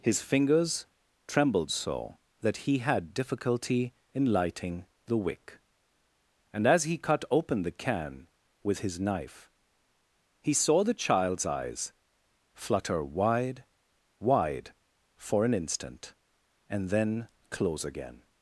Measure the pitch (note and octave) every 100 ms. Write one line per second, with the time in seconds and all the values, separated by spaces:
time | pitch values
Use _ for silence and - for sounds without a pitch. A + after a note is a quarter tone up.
0 | A#2+ G#2 - C#3 C#3 D#3 E3+ - - _
1 | _ _ - - D3 G2 D#2 - - B1+
2 | A1+ - _ _ A2+ - - C3+ B2+ A#2
3 | E2 - C3 C3 B2+ A#2+ - B2 B2 _
4 | _ C3 C3+ G2 F2 - F2+ F2 - _
5 | - A#2 F2+ - - - _ _ _ _
6 | _ _ _ _ _ G#2+ A2+ E3+ D3+ D#3+
7 | - D3+ - C#3+ E3 A#2+ F2 - C3+ G2+
8 | D2+ C2 - _ _ _ G#2 F#2+ G2+ E2+
9 | G2 F#2 C2 - - _ _ _ _ _
10 | _ _ _ _ - C#3+ - D#3+ G#3 A#3
11 | - G2+ F#2 F2+ F2 C#2 B1+ A#1 - _
12 | _ _ _ _ _ - - G2+ - F2
13 | C#2+ D#2+ G#2+ A#2 B2+ B2+ - _ _ _
14 | _ _ G#2 C3 D#2 C2 - _ _ _
15 | _ _ - G#2 A#2 A2 D#2 - B1+ B1
16 | - _ _ _ _ _ _ G#2 F#2+ G#2
17 | A2 A2 A2+ _ _ - F#2+ D#2 D2 C#2+
18 | B1+ A#1 _ _